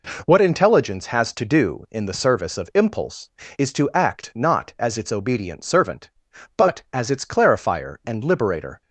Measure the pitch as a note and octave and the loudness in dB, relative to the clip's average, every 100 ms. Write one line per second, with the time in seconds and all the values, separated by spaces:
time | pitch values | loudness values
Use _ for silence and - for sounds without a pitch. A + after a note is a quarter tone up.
0 | - - - F#3+ F#3+ - G3+ G3 A#2 F#2+ | -14 -8 4 6 6 4 4 4 2 -8
1 | - A#2 A2+ - G#2+ D#3 G2 C#2 - A2 | -4 -2 -2 -4 0 2 2 -4 -10 -8
2 | G2+ F2 C3 A#2 F2 - F2 G3 G#3+ - | -6 0 2 2 -2 -8 -2 0 0 -2
3 | B1+ - - _ - - C3+ - C#3+ F3 | -8 -10 -20 _ -16 -4 -2 0 0 2
4 | C#3+ - - A2+ D3+ C3+ - - A#2 A2 | 0 -2 -14 -2 0 0 -2 -6 -4 -4
5 | G#2 G#2 G2+ B2 F2+ D#2 - F3 A2+ C#2+ | -6 -4 -2 -4 -4 -10 0 2 2 -6
6 | - _ _ - - - F#3 - _ B2+ | -16 _ _ -20 -16 2 2 2 _ -6
7 | A#2 C3+ - - A3 G#2+ - E2+ C#2 C#2+ | -4 -4 -2 2 4 4 0 -4 -6 -12
8 | - A2 C#3+ E3+ G#2 E2 C2+ - _ | -8 -6 -2 0 0 -2 -8 -16 _